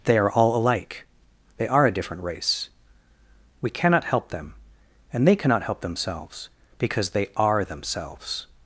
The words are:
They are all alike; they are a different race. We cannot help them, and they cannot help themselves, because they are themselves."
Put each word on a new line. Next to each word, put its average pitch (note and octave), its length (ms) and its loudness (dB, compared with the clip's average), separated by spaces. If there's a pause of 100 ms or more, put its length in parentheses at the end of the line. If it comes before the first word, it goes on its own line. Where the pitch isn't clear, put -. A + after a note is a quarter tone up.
They A#2 120 4
are G2+ 140 4
all A#2 240 4
alike; A#2 500 -2 (520)
they A2+ 100 -2
are C3+ 180 4
a A#2 60 4
different F2+ 320 -6
race. - 460 -6 (920)
We A#2+ 80 -4
cannot F3 360 2
help - 240 -2
them, - 260 -10 (580)
and B2 140 2
they G3+ 80 6
cannot B2 280 2
help - 180 -4
themselves, E2+ 680 -8 (300)
because G#2+ 320 -2
they G2+ 240 -2
are G#2+ 280 2
themselves." - 840 -10 (180)